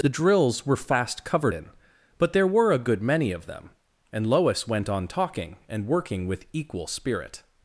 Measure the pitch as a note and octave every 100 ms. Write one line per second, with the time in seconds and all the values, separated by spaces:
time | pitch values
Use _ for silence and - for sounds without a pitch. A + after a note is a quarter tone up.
0 | C#3+ B2+ E3+ G3+ C3+ A#2 C#3 C3+ - B2+
1 | A#2+ - - E3 C#3 E2+ D2+ - _ _
2 | _ _ E3+ F#3+ F#3+ G#3 A3+ C#3 A#2+ G#2
3 | A2+ D#3+ B2+ F2 - D#2 - _ _ _
4 | _ A2 A2 C#3+ D#3+ G2 - G#2+ G2+ G2
5 | F2+ - F3+ A#2 E2 F2 _ A2 G#2 E3+
6 | - F#2+ F2+ F#2+ - D#3+ D3+ F#2 D#2 -
7 | C3+ G#2 A#1+ - _ _